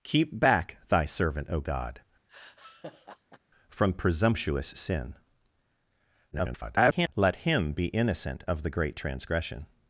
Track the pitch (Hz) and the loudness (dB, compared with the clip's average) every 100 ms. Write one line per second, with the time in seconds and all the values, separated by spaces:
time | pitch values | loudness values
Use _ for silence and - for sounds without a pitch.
0 | - 151 160 110 135 98 - - - 90 | 2 2 2 2 4 4 0 -14 0 2
1 | 76 - 85 73 69 82 71 67 60 - | 2 0 0 0 -4 -4 -2 -4 -6 -12
2 | _ _ _ - - _ - - 156 - | _ _ _ -20 -20 _ -20 -18 -18 -18
3 | - - _ - _ _ _ - 98 90 | -20 -20 _ -20 _ _ _ 0 0 2
4 | 95 80 113 113 - 69 - - - 85 | 0 4 2 2 0 -2 -2 -2 0 -2
5 | 60 - _ _ _ _ _ _ _ _ | -4 -14 _ _ _ _ _ _ _ _
6 | _ _ _ - 76 62 55 - 117 - | _ _ _ -4 -4 -4 -4 2 4 4
7 | 170 - 95 - 165 151 78 76 87 107 | -2 2 2 2 0 2 0 -2 -2 0
8 | 117 101 78 67 - 82 78 85 76 - | 0 0 -2 -6 -4 -2 -2 -2 -2 -2
9 | 73 67 - 82 - - 71 _ | -6 -6 -4 -4 -4 -10 -14 _